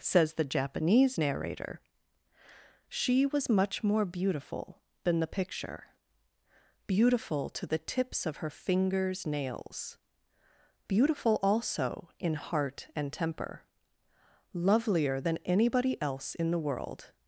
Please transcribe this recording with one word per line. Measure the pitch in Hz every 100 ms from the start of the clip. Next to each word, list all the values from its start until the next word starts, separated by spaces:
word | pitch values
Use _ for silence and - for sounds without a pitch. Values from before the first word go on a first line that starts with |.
Says | - 180 156
the | -
Japanese | 143 139 135 - 156 233 269 208
narrator: | 147 139 85 - - - _ _ _ _ _ _ - - - _ _
"She | - - 254
was | 277 294 269
much | 202 202 -
more | 202 214
beautiful | 190 175 190 156 - - - - _ _
than | 175 170
the | 160
picture, | - 180 - - - - _ _ _ _ _ _ _ _ _ -
beautiful | 190 240 240 - 147 139
to | - 160
the | 160
tips | - - 247 -
of | 165 147
her | 156
fingers | - - 185 190 190 190 185 -
nails, | 147 135 120 - - - - _ _ _ _ _ _ _ _ -
beautiful | 190 294 294 226 214
also | 196 220 - - 127 - - _
in | 170
heart | 156 - 156 143 - -
and | - 143
temper, | - 165 - - - _ _ _ _ _ _ _ _ _
lovelier | 175 175 220 226 175 143 135
than | 160 165
anybody | - 185 233 254 254 254
else | 147 135 -
in | - 165
the | 170
world." | 147 127 - - - _